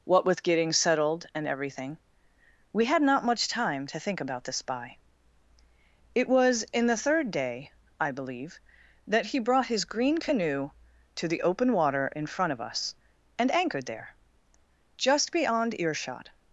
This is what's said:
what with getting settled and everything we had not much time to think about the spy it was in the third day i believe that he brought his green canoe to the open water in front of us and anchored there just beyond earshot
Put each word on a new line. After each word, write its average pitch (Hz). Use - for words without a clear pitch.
what 180
with 180
getting 165
settled 160
and 151
everything 139
we 226
had 302
not 277
much 233
time 156
to 156
think 196
about 131
the 131
spy 123
it 247
was 254
in 233
the 233
third 294
day 127
i 156
believe 131
that 214
he 277
brought 247
his 214
green 269
canoe 160
to 170
the 165
open 240
water 139
in 151
front 175
of 117
us -
and 254
anchored 311
there 113
just 277
beyond 226
earshot 143